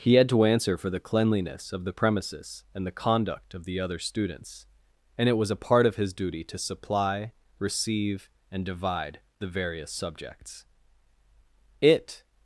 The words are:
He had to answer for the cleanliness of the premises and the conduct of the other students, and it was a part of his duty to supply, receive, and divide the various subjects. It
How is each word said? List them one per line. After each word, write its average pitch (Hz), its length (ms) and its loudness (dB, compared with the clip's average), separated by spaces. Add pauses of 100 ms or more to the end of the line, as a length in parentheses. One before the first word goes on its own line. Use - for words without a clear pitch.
He 120 140 6
had 127 140 8
to 113 160 6
answer 110 320 2
for 98 120 -4
the 92 160 -6
cleanliness 107 640 0
of 92 140 -8
the 92 80 -6
premises - 680 -2 (100)
and 95 140 -6
the 90 100 -10
conduct 113 560 0
of 87 120 -12
the 92 140 -4
other 90 200 -4
students, - 680 -6 (500)
and 120 140 4
it 120 80 4
was 107 140 0
a 101 100 -4
part 120 240 6
of 110 120 2
his 101 140 -2
duty 85 320 -6
to - 140 -12
supply, 101 760 -4 (260)
receive, 101 680 -4 (240)
and 95 140 -6
divide 90 540 -6 (180)
the 104 80 -10
various 87 460 -6
subjects. - 760 -12 (1160)
It - 420 4 (220)